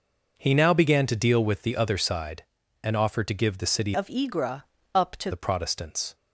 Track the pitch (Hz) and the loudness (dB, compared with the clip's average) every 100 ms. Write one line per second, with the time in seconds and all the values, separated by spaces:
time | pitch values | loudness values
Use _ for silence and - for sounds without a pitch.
0 | _ _ _ _ 135 135 165 170 151 143 | _ _ _ _ 2 4 4 4 4 4
1 | 131 110 120 120 107 101 113 120 110 98 | 2 2 4 4 2 0 -2 -2 -2 -2
2 | - 87 78 80 _ _ _ _ 110 110 | -2 -4 -6 -12 _ _ _ _ -4 0
3 | 107 - 101 98 110 92 - - 101 95 | 0 -2 -4 0 -2 0 -4 -2 -2 -2
4 | - 240 269 180 131 135 _ _ _ 190 | -4 -6 -4 -4 -6 -8 _ _ _ 0
5 | 180 - 190 - - 92 82 - 80 - | 0 -4 -6 -4 -2 -2 -2 -6 -8 -8
6 | - - _ | -10 -14 _